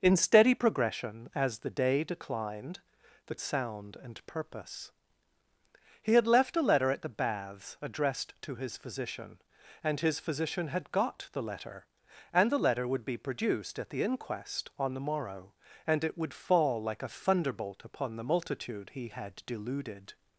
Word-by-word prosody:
In 185 0 +8
steady 220 +7 +9
progression, 120 - 0
as 130 -6 0
the - - -4
day 135 +2 +2
declined, 110 -11 -6 0.5
the - - -5
sound 105 -7 -4
and 120 -4 -13
purpose. 160 -1 -8 1.1
He 220 - +2
had 235 -1 +8
left 255 +6 +6
a 335 - +4
letter 135 - +5
at 135 - -2
the - - -5
Baths 100 -3 -4
addressed 145 -2 -2
to 135 - -6
his 130 0 -6
physician, - - -7 0.4
and 150 -2 0
his 160 0 +1
physician 160 +2 -2
had 170 -1 -4
got - - 0
the - - -3
letter, - - -9 0.5
and 185 +6 +6
the 285 - +3
letter 125 - +2
would 130 -1 -1
be 120 +1 -3
produced 140 - -2
at - - -6
the - - -3
Inquest 260 - -3
on 135 -1 0
the 130 - -5
morrow, 120 -11 -4 0.3
and 160 -1 +2
it 160 - -3
would 160 -1 -3
fall 150 -10 +3
like 110 0 -4
a - - -4
thunderbolt 145 - -1
upon 115 +1 -6
the 115 - -7
multitude 130 - -2
he 125 -3 -7
had 100 -2 -10
deluded. 115 -3 -6
135 Hz, 160 wpm, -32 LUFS, 115-160 Hz, 1.1 s, steady